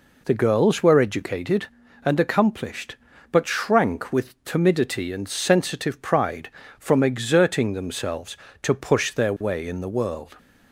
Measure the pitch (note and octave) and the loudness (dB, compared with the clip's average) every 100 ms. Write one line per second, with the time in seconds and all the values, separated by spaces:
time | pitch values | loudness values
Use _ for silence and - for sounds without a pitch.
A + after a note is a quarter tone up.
0 | _ _ - A2+ A#2 G#2+ F#3+ - E3+ D3+ | _ _ -4 0 2 4 2 4 6 6
1 | A#2 G2+ - F#2 E2+ G3 - _ _ - | 4 -2 -6 -6 -2 -2 -4 _ _ -6
2 | C#3+ D3 E3 - A3 - G2 - - - | -2 0 2 4 2 0 -10 -10 -16 -18
3 | _ - _ E3+ - - - A3+ B2+ E2 | _ -20 _ 0 0 -6 2 2 2 -2
4 | - C3 B2 _ - D#3+ F3 D#3+ B2+ - | -2 -2 -2 _ -6 2 2 2 -2 -4
5 | F2 F#2 G2 - - F3+ - D#3 D3+ - | -6 -6 -8 -6 2 2 2 -6 -6 -6
6 | - D#3+ F#2 E2+ D#2+ - - - - C#3 | 0 0 0 -4 -14 -20 -20 -18 2 2
7 | C3+ B2 A#2 E3 F3+ - A2 F#2+ F#2 - | 4 -2 0 2 4 0 -2 -4 -6 -6
8 | F#2 E2 F2 - - _ - C3 - C3 | -6 -6 -10 -18 -20 _ -4 -4 0 0
9 | - - A2 F#2 G#2 E2+ E2+ F2+ F#2+ A#2 | 0 -2 -2 -2 -4 -4 -6 -6 -4 -4
10 | G#2+ D#2+ D#2 - _ _ _ | -4 -6 -12 -20 _ _ _